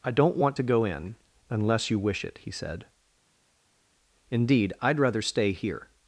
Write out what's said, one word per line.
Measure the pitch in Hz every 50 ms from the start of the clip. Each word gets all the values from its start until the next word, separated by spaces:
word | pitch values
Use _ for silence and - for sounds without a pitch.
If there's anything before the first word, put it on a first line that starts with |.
| -
"I | 131
don't | 117 127 143 175 180
want | - 151 139 135
to | - 127
go | 120 123 113 113
in | 101 82 73 82 95 117 _ _ _ _ _ _ _
unless | 117 107 107 107 113 110 - -
you | 113 104
wish | 98 104 92 - -
it," | - _
he | - - -
said. | - - - 76 80 - - _ _ _ _ _ _ _ _ _ _ _ _ _ _ _ _ _ _ _ _ _ _ _ _ _ _ _ _ _
"Indeed, | 123 117 120 120 139 120 101 92 - _
I'd | - 131 151 147
rather | 139 123 107 110
stay | 107 - - 127 107 101
here. | 95 - - 104 82 - - _ _ _ _